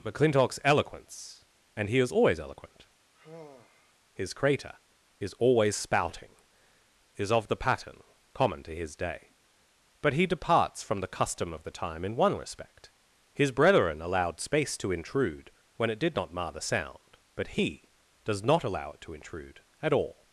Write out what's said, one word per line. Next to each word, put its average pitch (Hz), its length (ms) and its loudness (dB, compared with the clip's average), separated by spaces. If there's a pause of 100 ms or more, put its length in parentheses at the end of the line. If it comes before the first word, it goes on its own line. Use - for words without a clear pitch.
McClintock's 135 600 2
eloquence - 800 -2 (320)
and 107 100 -2
he 120 120 2
is 127 120 2
always 160 280 4
eloquent, - 480 -16 (1300)
his 95 200 -6
crater 139 400 -2 (460)
is 98 160 -8
always 113 400 4
spouting - 560 -2 (840)
is 101 160 -2
of 113 160 4
the - 80 0
pattern - 460 -2 (320)
common 87 300 0
to 80 120 -10
his 80 220 -6
day, - 340 -6 (720)
but 147 120 2
he 165 120 2
departs 165 580 2
from 101 160 -4
the 92 80 -4
custom - 460 -4
of 78 100 -12
the 82 80 -10
time 85 320 -8
in 107 140 -4
one 160 200 2
respect: - 540 -14 (420)
his 143 180 2
brethren 120 500 4
allowed 87 400 0
space - 360 -2
to 104 140 -2
intrude 85 600 -2 (260)
when 113 120 0
it 110 100 -4
did 156 160 0
not 92 180 -2
mar 87 180 -4
the 78 80 -12
sound, - 580 -6 (180)
but 98 140 -6
he - 400 -4 (360)
does 101 180 -4
not 135 220 2
allow 80 260 -4
it - 80 -20
to - 140 -14
intrude 73 480 -14 (200)
at 151 120 0
all. 98 400 -2